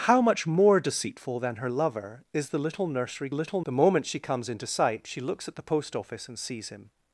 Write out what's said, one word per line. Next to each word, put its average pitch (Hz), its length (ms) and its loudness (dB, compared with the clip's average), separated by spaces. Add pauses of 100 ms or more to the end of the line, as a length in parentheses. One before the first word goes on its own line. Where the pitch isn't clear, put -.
How 247 140 8
much 233 280 2
more 190 320 6
deceitful 139 600 -4
than 120 160 -4
her 123 120 -4
lover 120 640 -4
is 147 160 -4
the 160 80 -2
little 160 300 -2
nursery 135 440 -4
little. 160 340 -2
The 131 80 -4
moment 156 320 6
she 147 140 -6
comes 123 280 -2
into 120 180 -6
sight 113 400 0
she - 140 -10
looks 139 300 -6
at - 60 -16
the - 60 -12
post 151 360 -2
office 107 320 -10
and 113 100 -14
sees 113 300 -10
him. 101 200 -16 (240)